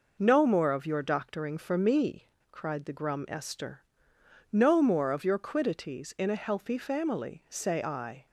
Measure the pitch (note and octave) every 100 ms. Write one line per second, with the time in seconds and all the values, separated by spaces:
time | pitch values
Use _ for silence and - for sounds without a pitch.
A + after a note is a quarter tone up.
0 | _ _ G3+ C#4 D4+ F#3 D#3 C#3 D#3+ D3+
1 | C#3 C#3+ - D#3+ D3+ D#3 - F3+ G3+ D4
2 | A#3+ - _ _ _ - D#3+ D3+ D3 C#3
3 | D3+ C#3+ C#3 D3+ - - B2+ C3+ _ _
4 | _ _ _ - _ G#3 B3+ E4 C4+ E3
5 | C3+ C#3+ F#3 G3 - D4 C#4 D#3+ - C3+
6 | C#3+ - F#3+ G#3 - G3+ - B3 - C#4
7 | E4 F#3 A2+ - _ - G3+ E3 D3+ C#3
8 | A#2+ C3 _